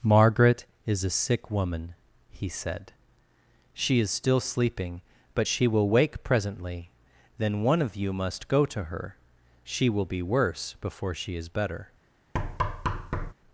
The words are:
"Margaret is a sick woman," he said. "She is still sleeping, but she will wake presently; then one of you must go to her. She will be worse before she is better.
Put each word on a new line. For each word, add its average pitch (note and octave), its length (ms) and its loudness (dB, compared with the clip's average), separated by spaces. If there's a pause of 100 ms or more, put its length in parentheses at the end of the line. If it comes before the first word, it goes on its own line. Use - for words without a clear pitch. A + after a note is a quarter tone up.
"Margaret A2 600 6 (220)
is G2+ 160 0
a F#2 80 0
sick - 400 -2
woman," F2 420 -2 (380)
he - 180 -8
said. F2+ 420 -8 (800)
"She - 280 0
is G#2 100 2
still C3 300 0
sleeping, F#2 640 -2 (340)
but A2+ 120 0
she - 220 0
will G#2+ 220 4
wake B2+ 340 2
presently; F2+ 720 -2 (440)
then G#2 260 0
one D3+ 180 4
of G#2 160 -2
you F#2+ 160 -2
must F#2+ 340 -4
go C#3+ 200 2
to G2+ 180 -8
her. F2 320 -10 (480)
She - 240 0
will G#2 160 0
be F2+ 180 -4
worse G2 560 -2
before F#2+ 360 -6
she - 200 -8
is E2 140 -8
better. F#2+ 400 -6 (1600)